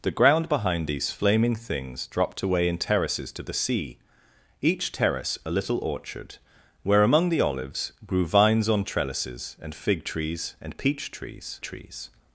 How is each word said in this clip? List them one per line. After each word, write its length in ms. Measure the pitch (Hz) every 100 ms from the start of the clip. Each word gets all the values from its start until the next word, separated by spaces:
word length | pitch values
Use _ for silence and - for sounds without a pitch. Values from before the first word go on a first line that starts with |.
The 80 | 95
ground 380 | 87 127 160 160
behind 380 | 143 104 85 78
these 240 | 71 -
flaming 460 | - 101 110 117 113
things 500 | - 69 65 64 -
dropped 360 | - 87 -
away 280 | 98 90 87
in 80 | 85
terraces 560 | - 104 80 - 67
to 80 | -
the 120 | -
sea, 440 | - - 120 69 - _ _ _ _ _ _
each 320 | 147 180 -
terrace 440 | - 107 65 64 -
a 80 | 80
little 260 | 90 82 120
orchard, 560 | 80 76 - 58 52 - _ _ _ _
where 200 | 98 104
among 240 | 107 151 175
the 140 | 160
olives 500 | 85 67 67 - - _ 104
grew 200 | 92 87
vines 440 | 101 107 110 107
on 160 | 107 95
trellises, 720 | - 69 65 - 62 - -
and 140 | 78 -
fig 300 | - 90 -
trees, 500 | 80 78 82 - -
and 160 | 80 -
peach 340 | 139 143 -
trees, 480 | - - - - -
trees. 500 | - - - - - _ _